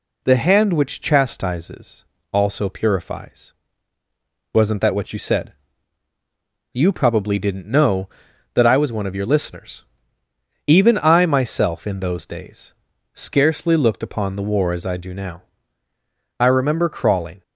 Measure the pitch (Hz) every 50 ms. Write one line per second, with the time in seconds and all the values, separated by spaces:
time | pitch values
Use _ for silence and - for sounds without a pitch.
0 | _ _ _ _ _ - 127 123 120 165 196 208 214 208 175 151 143 - - -
1 | - - 151 139 135 - - - - 92 90 85 82 - - - - - - -
2 | _ _ _ _ _ _ - 101 101 101 - - 104 98 _ - - 110 101 90
3 | - - 90 90 92 - _ - - - _ _ _ _ _ _ _ _ _ _
4 | _ _ _ _ _ _ _ _ _ _ - 113 110 101 110 98 - 107 95 101
5 | 98 - - 107 - - 110 92 - - _ _ _ _ _ _ _ _ _ _
6 | _ _ _ _ _ _ _ _ _ _ _ _ _ _ _ 120 143 196 185 -
7 | 139 120 113 110 98 104 101 98 98 101 95 98 82 95 117 147 151 117 98 95
8 | 95 - _ _ _ _ _ _ _ _ _ 123 117 117 127 143 151 131 113 107
9 | 98 98 92 98 98 107 143 147 - - - - - - - - _ _ _ _
10 | _ _ _ _ _ _ _ _ _ _ _ _ _ - 156 185 190 233 226 190
11 | - 156 165 175 180 165 147 135 127 - - - 110 90 82 - - 104 98 95
12 | 95 90 90 85 - _ 87 85 92 - - - - - _ _ _ _ _ _
13 | _ _ _ - - - - 139 139 156 156 - - 170 165 160 135 113 107 _
14 | - - - 113 101 98 95 98 98 104 104 101 92 87 87 87 90 95 90 90
15 | 87 95 90 98 98 92 82 87 _ _ _ _ _ _ _ _ _ _ _ _
16 | _ _ _ _ _ _ _ _ 120 127 131 131 127 143 156 165 170 165 - -
17 | - 113 98 90 82 82 80 92 _ _ _